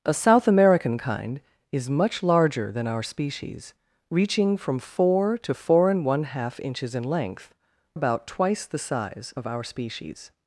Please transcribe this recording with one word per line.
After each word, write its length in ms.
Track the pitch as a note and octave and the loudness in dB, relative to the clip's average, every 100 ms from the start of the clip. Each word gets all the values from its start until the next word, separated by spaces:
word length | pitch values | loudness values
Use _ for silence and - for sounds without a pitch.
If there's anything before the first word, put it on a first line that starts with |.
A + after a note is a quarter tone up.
A 120 | - | -2
South 320 | D3+ A3+ A#3 A#3 | 0 4 4 6
American 500 | G3 G3 F3+ B2 A#2 | 6 8 6 2 -2
kind 440 | B2+ G#2 G#2+ C3+ _ _ _ | -4 -4 -6 -10 _ _ _
is 160 | C#3+ B2 | -6 -2
much 360 | C#3+ G#3+ - | 0 0 0
larger 480 | F3+ E3+ D#3 B2+ G#2 | 2 4 4 0 -4
than 160 | A2 A#2 | -4 -2
our 160 | A2+ | -4
species, 720 | A2 - C#3+ - - - - _ _ _ _ | -6 -6 -6 -6 -10 -12 -16 _ _ _ _
reaching 480 | E3+ G3+ - G3+ G3+ | 0 0 2 2 2
from 220 | - B2+ | -2 -4
four 580 | - - F3+ F#3 G3+ A#3 | -4 2 4 4 0 -2
to 160 | - | -4
four 380 | C3+ - E3 F#3 | -6 4 4 6
and 120 | F#3+ | 2
one 200 | C#3 C#3 | 0 0
half 360 | D3 C3 A#2+ - | -2 -4 -6 -6
inches 360 | C#3 B2 B2 | -8 -6 -6
in 80 | B2 | -4
length, 500 | B2 E3+ G#2 F#2+ - _ _ _ _ | -2 -2 -4 -8 -16 _ _ _ _
about 340 | - C3+ A#2 - | -4 -2 -2 -6
twice 400 | - F#3 G#3 - | -2 0 0 -4
the 120 | D3+ | -10
size 540 | - C3 G2+ - A2+ | -6 -6 -6 -10 -12
of 120 | - A2+ | -10 -8
our 160 | A#2+ | -8
species. 720 | A#2 - A#2 - D#2 - - _ | -8 -8 -8 -10 -14 -14 -20 _